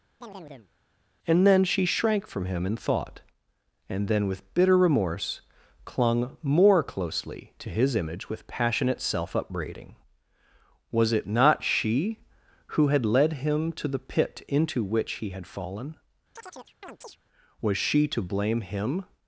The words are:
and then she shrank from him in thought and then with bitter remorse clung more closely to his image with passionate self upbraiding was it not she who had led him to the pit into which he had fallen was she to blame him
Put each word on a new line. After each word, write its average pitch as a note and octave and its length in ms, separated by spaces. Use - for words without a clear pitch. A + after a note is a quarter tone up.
and F3 180
then F#3+ 180
she F#3 220
shrank G#3+ 420
from F#2 180
him F#2 200
in G#2 100
thought G#2 460
and G2+ 200
then G#2 200
with - 260
bitter F#3 240
remorse A#2 640
clung A#2+ 560
more E3+ 400
closely - 800
to G#2+ 100
his A#2+ 260
image E2+ 340
with - 180
passionate - 540
self - 340
upbraiding E2+ 600
was A2+ 220
it G#2+ 160
not B2 360
she C#3+ 560
who D3+ 200
had C#3 180
led C#3 280
him D3+ 400
to - 140
the C3+ 120
pit - 480
into C#3+ 360
which G#2+ 300
he G#2 160
had F#2 160
fallen G2+ 520
was G2+ 180
she D3 300
to A#2 140
blame G2+ 400
him G#2+ 440